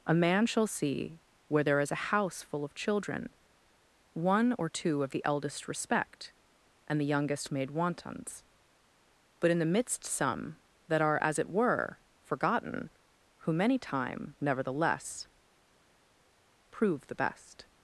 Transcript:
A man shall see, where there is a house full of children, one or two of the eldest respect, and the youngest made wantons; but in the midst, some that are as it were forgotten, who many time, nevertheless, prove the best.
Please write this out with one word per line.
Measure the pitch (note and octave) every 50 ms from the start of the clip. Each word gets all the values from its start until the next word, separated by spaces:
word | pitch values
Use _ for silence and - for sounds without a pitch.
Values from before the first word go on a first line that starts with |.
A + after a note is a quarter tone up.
| _
A | - D#3+
man | E3+ E3+ E3+ F3+ G3+ A#3
shall | A3+ - A#3 A3
see, | G3+ - - - C#3+ C3 - - - D#3+ - _ _ _ _ _
where | _ D3 D3+ C#3+
there | D3 C#3+ C#3+
is | C#3+ -
a | E3 D#3+ - -
house | G#3 G#3 G#3 F3 - -
full | - - - D3 D3
of | C#3+ _
children, | - - - G#3 G#3 F#3+ - - C#2 - - - _ _ _ _ _ _ _ _ _ _ _ _ _ _ _ _
one | E3 E3 F#3 F#3+ G#3+ A#3 B3 B3
or | - E3 D#3+
two | - - - F3 D3+ C#3+ C#3
of | C#3
the | - - -
eldest | D3+ D3 C#3+ C#3+ D3 - - -
respect, | - - - - - A#3+ G3+ - - - _ - - _ _ _ _ _ _ _ _ _ _ _
and | - D3+ D3+
the | C#3+
youngest | C#3+ D3 C#3+ D3 C#3 C#3+ - - -
made | D3+ C#3 C3+ C3
wantons; | C#3+ D#3 F3 F3 E3+ - - B1+ - - - - - - - _ _ _ _ _ _ _ _ _ _ _ _ _ _ _ _ _ _ _
but | - E3+
in | E3+ E3+
the | D#3+
midst, | D#3+ F3 A3 B3+ - - - -
some | - - - C#3+ C3 - D#2+ - - D#3+ - _ _ _ _ _
that | - D#3+ D#3
are | D#3 D3+ D3+ -
as | - D#3 D3+
it | - - -
were | D#3+ G3+ B3 A#3 D#3+ - A1+ - - - _ _ _ _
forgotten, | _ - D3+ C3 - E3+ A3+ - - - - - - - _ _ _ _ _ _ _ _ _
who | _ - - D#3+
many | E3 F#3+ A#3+ C4+
time, | B3+ - - - C3+ B2 B2 - - - D3+ C#3+ _
nevertheless, | C#3+ D3 C3 C3 C3 C3 C3 C#3+ E3+ D3 D#2+ C#3+ - - - - - - _ _ _ _ _ _ _ _ _ _ _ _ _ _ _ _ _ _ _ _ _ _ _ _ _ _ _ _
prove | - - A#3 G3+ D#3+ C3+ -
the | - -
best. | - C3 - - - - - - - - _ _ _